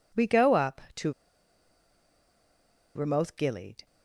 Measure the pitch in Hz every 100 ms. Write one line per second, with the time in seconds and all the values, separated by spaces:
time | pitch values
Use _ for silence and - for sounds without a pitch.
0 | _ - 233 226 262 196 135 - - -
1 | 156 - _ _ _ _ _ _ _ _
2 | _ _ _ _ _ _ _ _ _ -
3 | 147 143 165 - 147 104 101 110 _ _